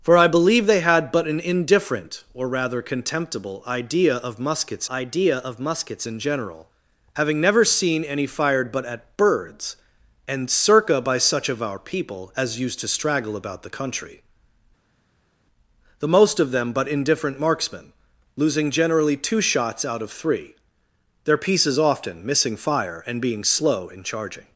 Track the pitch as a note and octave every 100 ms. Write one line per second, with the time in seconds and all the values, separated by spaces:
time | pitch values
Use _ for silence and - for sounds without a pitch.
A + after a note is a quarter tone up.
0 | - F3 E3+ E3+ F3+ A#3 G#3 G3+ E3 E3
1 | C#3 E3 D#3+ D#3 E3+ F3+ D#3+ G3 - A2+
2 | E2 - _ B2 B2+ C3 B2+ B2 - B2+
3 | A#2+ D#3+ E3 - G2 G2 - B2 A#2+ D#3+
4 | E3+ B2 B2 G#2+ C3+ D#3 - G#2+ - B2+
5 | B2+ D#3 F#3 C3 C3 A2+ C#3+ D#3+ - A2
6 | A#2 A2+ C#3+ C#3+ G#2 D#2+ D#2+ _ _ _
7 | _ - D3+ D3+ E3+ G#3+ G#3 - F3+ D#3+
8 | D3+ C#3+ C#3 - D3 C3+ B2 C3 B2 A#2+
9 | _ - G3+ B2+ E2 D2+ - - _ _
10 | _ _ - C3+ B2+ - - G#3+ G#3+ C#3+
11 | B2+ B2+ - D3 - A#2 A2 G2 - F#3+
12 | - F#2+ F#2+ - B2+ A2 B2+ - A2 -
13 | D3+ C#3+ G#2+ G#2+ G2+ F#2 G2 - C#3 -
14 | - - _ _ _ _ _ _ _ _
15 | _ _ _ _ _ _ _ _ _ _
16 | D3 F3+ G#3 - C#3+ B2 A#2+ B2 C3+ C#3+
17 | C#3 D#3 D3 C3+ D#3+ D#3+ - F2 - _
18 | _ _ _ - D3+ C#3+ D3 C3+ E3 D#3+
19 | D3+ C#3 - A3 - C#3 A#2 - C#3 A#2
20 | A2 - D#3+ A2 D2 _ _ _ _ _
21 | _ _ - D3+ - F#3+ D3+ C3 D#3 C3+
22 | - E2 G#2 C#3+ B2+ G#2+ - C#3+ F#2 E2
23 | A#2+ A#2+ B2 G#2+ G2+ - D3+ G#2+ F2 F#2+
24 | F#2 A2 G2+ - -